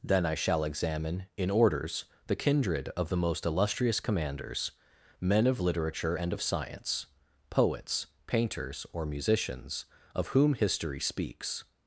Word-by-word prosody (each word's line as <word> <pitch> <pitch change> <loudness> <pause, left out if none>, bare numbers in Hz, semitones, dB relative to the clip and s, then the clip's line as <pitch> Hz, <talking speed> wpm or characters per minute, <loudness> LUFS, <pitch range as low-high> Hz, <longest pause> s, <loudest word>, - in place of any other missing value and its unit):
Then 95 -3 +3
I 80 -1 +1
shall 80 0 +2
examine, 80 +4 -2
in 95 0 0
orders, 110 +1 +3 0.2
the - - +2
kindred 140 - +1
of 90 -2 -1
the 90 - 0
most 85 -2 0
illustrious 105 +7 +2
Commanders, 75 -9 -2 0.5
men 100 +5 +4
of 130 -2 +3
Literature 85 -2 0
and 85 0 -2
of - - -3
Science, - - -1 0.4
Poets, - - +2 0.2
Painters, 105 - -1
or 80 -2 -3
Musicians, 75 -2 -1 0.3
of - - -1
whom 145 +2 +5
history 85 - 0
speaks. - - -3
90 Hz, 135 wpm, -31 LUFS, 80-105 Hz, 0.5 s, whom